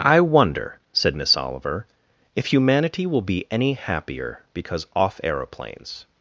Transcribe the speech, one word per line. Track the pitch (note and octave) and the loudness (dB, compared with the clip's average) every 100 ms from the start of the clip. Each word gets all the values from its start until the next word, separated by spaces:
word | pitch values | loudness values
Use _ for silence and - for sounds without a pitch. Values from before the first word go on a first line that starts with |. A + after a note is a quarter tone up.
"I | - D#3+ | 6 4
wonder," | F3 D3+ B2+ A#2+ - - _ | 6 6 4 0 -8 -14 _
said | - F#2+ | 0 0
Miss | D2+ D#2+ - | 0 0 0
Oliver, | C2 C2 C#2 E2 - _ _ _ _ - | 0 -6 -6 -6 -8 _ _ _ _ -6
"if | - | 0
humanity | C#3 C3 C3+ D#3+ - F#3 | 2 4 2 0 -4 -2
will | C#3+ | -2
be | G2 F2 - | 0 -4 -2
any | A2+ C3+ | -2 -2
happier | C3+ - D#2+ C#2+ C2 B1 A#1+ _ | -2 -6 -6 -6 -8 -8 -12 _
because | F2+ - E2+ - | -12 -6 -8 -4
off | F2 F#2+ - | 0 0 0
aeroplanes. | D#2 D2 B1+ - A#1 - - - - _ | -4 -4 -6 -12 -14 -14 -18 -20 -20 _